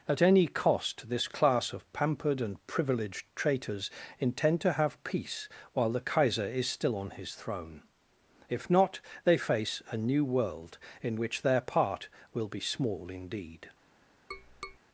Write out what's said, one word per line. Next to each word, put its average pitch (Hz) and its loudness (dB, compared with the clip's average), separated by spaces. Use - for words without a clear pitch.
At 147 2
any 185 8
cost - 0
this 120 -2
class 131 2
of - -12
pampered 147 0
and 101 -6
privileged 120 -2
traitors 120 -2
intend 156 2
to 175 2
have 151 0
peace - -6
while 113 2
the 123 -2
Kaiser 113 2
is 123 -2
still 123 -2
on 98 -6
his - -12
throne. 80 -8
If - -6
not 185 4
they 175 6
face 110 -2
a 117 -4
new 131 2
world 98 -2
in 113 -4
which 113 -4
their 127 4
part - -2
will 113 -2
be 101 -8
small 95 -4
indeed. 92 -10